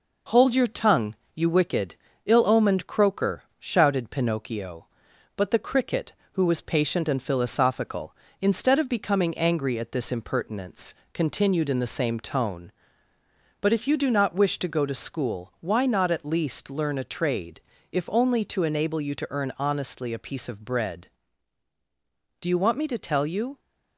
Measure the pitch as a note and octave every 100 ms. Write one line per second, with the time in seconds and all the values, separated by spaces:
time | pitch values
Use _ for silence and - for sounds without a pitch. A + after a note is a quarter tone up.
0 | _ _ - A#3 C4 B3 A#3+ - A3 D3+
1 | G#2+ G#2+ _ - E3 E3+ F3+ A#2 F#2+ -
2 | _ _ - A#3+ G3+ A3+ G#3 F#3+ - -
3 | G#3 - A2 F2 _ _ - F#3+ D3+ C3+
4 | A#2 - A#2+ A2 - A2 F#2 E2 _ _
5 | _ _ _ - G3+ A3 - C4+ B3+ A2+
6 | - _ _ - F3+ E3 - D#3 D3+ F3+
7 | D#3+ C3+ - C3 B2 - B2+ - A#2+ F2+
8 | D#2 _ _ _ G3 F#3+ B3+ C4+ C#4 A#3
9 | - G3 E3+ - E3+ E3+ C3+ A#2 A2+ B2+
10 | - A#2+ - B2+ - G#2 F2+ - - -
11 | _ - D#3 - G3+ F3 D3 B2+ B2 -
12 | A#2+ A#2 - C3+ A2 F2 F2 _ _ _
13 | _ _ _ _ _ _ G3+ A3 - C#4+
14 | C4+ A3 G3+ F3 G3+ - F3 D3+ C#3+ C3+
15 | - - C3 F#2+ F#2 _ E3 A3+ C4 G#3
16 | F3+ E3+ D3 E3 D3 - - C#3 D3+ C#3
17 | B2+ - D#3+ A#2 E2+ D#2+ _ _ _ F3
18 | - A#3 B3+ A#3+ G#3 - D#3+ D3+ D#3 D#3+
19 | D3 C#3+ - C#3+ C3+ - C#3+ C#3+ C3+ -
20 | B2 A2+ - C3+ - G#2 A2 B2+ G#2+ E2+
21 | - _ _ _ _ _ _ _ _ _
22 | _ _ _ _ F3 F3 G3 A#3+ D#4 A#3
23 | - C#3+ D3 F#3 B3 C#4 _ _ _